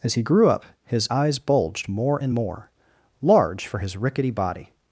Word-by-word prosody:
As 120 -2 -1
he 120 - 0
grew 195 - +6
up - - 0 0.2
his 115 -2 0
eyes 145 0 +1
bulged 135 - 0
more 125 +9 -1
and 130 -3 -2
more: 120 -2 -5 0.5
large - - +4
for - - -7
his 100 -1 -7
rickety 130 +4 -2
body. 95 -4 -5
120 Hz, 185 wpm, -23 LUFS, 105-140 Hz, 0.5 s, grew